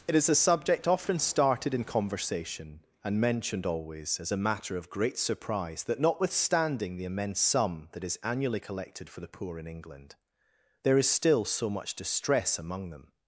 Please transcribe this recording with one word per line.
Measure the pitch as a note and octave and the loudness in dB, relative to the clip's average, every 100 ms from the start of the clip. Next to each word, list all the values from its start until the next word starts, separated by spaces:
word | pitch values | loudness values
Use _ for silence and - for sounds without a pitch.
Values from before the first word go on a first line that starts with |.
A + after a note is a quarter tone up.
| - | 4
It | |
is | D#3 D3+ | 4 6
a | |
subject | D3+ - E3+ D3+ E3+ - | 4 6 4 4 2 4
often | F3+ - F3 | 2 2 0
started | - - C#3 B2 C#3+ | 2 4 4 4 0
in | B2+ | -2
conversation | A#2 A2+ G2+ G2 - F2+ E2 - D#2 D2+ _ _ | 0 0 0 -2 -4 -4 -6 -10 -12 -14 _ _
and | G#2 G#2 | -2 2
mentioned | A#2+ A#2 - G2 F2+ | 2 2 -2 -2 -2
always | E2 D#2+ D#2 D2+ - | -2 -4 -8 -6 -4
as | E2+ | -2
a | G2 | 0
matter | G#2 G#2 - | 0 -2 -4
of | F2+ - | -6 -6
great | F#2+ A#2 | -2 -2
surprise | - - G#2+ - G#2 E2+ D#2+ | -2 -4 -4 -2 -4 -4 -6
that, | - A#2+ | -4 0
notwithstanding | D#3 - F#3+ - - E3+ D#3 C3 F#2+ F2+ | 0 2 -2 0 2 2 2 -2 -4 -4
the | |
immense | F#2 F#2+ G2+ F#2+ | -4 -2 -2 0
sum | - C3+ G#2 E2 D#2+ | 2 2 2 -2 -10
that | - | -8
is | F2 - | -6 -4
annually | A2 B2 C3+ G#2+ | -4 -2 0 -2
collected | - F#2+ F2+ - E2 | -4 -8 -8 -12 -12
for | - | -12
the | E2+ | -12
poor | - F#2+ E2 | -8 -8 -6
in | D#2+ | -8
England, | E2 E2 C#2 C#2+ - _ _ _ _ _ _ | -10 -12 -16 -18 -20 _ _ _ _ _ _
there | C3+ C3+ | 6 6
is | C3 | 6
still | - E3 C3+ | 2 4 4
so | G2+ - A2 | 2 -2 -2
much | G2+ - - | -2 -4 -8
distress | A2 - - C3+ F#2 - | -4 -4 2 2 2 -4
among | E2 F#2 F#2 | -4 -6 -6
them. | D2 C#2 _ | -12 -18 _